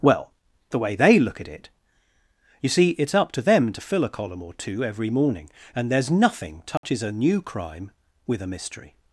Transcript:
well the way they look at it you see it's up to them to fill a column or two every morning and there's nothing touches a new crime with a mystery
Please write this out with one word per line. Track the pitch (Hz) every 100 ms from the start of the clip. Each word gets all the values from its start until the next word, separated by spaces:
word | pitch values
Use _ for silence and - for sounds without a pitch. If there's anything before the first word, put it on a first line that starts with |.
well | 147 92 - _ _ _ _
the | 123
way | 107
they | 101 156 226
look | 110 -
at | 76
it | 76 - _ _ _ _ _ _ _ _ _
you | 131
see | - 180
it's | 165 143
up | 202 185
to | -
them | 120 214 117
to | -
fill | - 196
a | 127
column | - 101 90
or | 87
two | - - 101
every | 123 104 110
morning | 123 147 92 76 _ -
and | 120 120
there's | 131 131
nothing | 175 233 - 82 80 -
touches | - - 120
a | 110
new | 104 139 202
crime | - 107 82 80 98 _ _ _ -
with | 113
a | 92
mystery | 92 - - 71 _ _